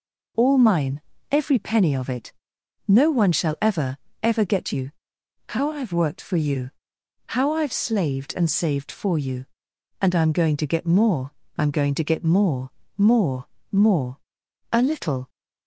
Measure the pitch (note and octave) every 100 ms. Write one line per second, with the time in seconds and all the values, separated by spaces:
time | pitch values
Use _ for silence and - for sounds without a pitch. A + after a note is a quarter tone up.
0 | _ _ _ - B3+ C4+ A#3 F3 C3+ C#3+
1 | - - _ D4 - C#4 - A3 F3 C3+
2 | B2+ B2 - _ _ _ _ _ - G3+
3 | D#4 C4+ G3 D#3+ D#3+ D3+ A3 F3+ C3 C3+
4 | - - A#3 A3+ G#3 F#3 - C3+ C3 _
5 | _ _ _ _ - A3 C#4+ D4+ B3 E3+
6 | D#3+ - - F3 D3+ C3+ B2+ _ _ _
7 | _ _ - A#3+ C#4 D#4 D4+ - - A3
8 | D#3 C3+ C#3 - E3 - E3 C#3 - -
9 | G3+ D#3+ C3+ B2+ B2+ _ _ _ _ _
10 | F#3 E3+ D#3+ D#3 D#3+ D3 C#3+ D#3+ E3+ F3+
11 | A3+ D3+ C3+ - - - D3+ D3 C#3+ C#3
12 | D#3 D#3 E3 F#3 G3+ B2+ C3 - - -
13 | G#3 A#3+ D#3+ B2+ - - _ F#3+ G#3+ F3
14 | B2+ B2+ _ _ _ _ _ A#3 C4 D#4
15 | - C3 B2+ _ _ _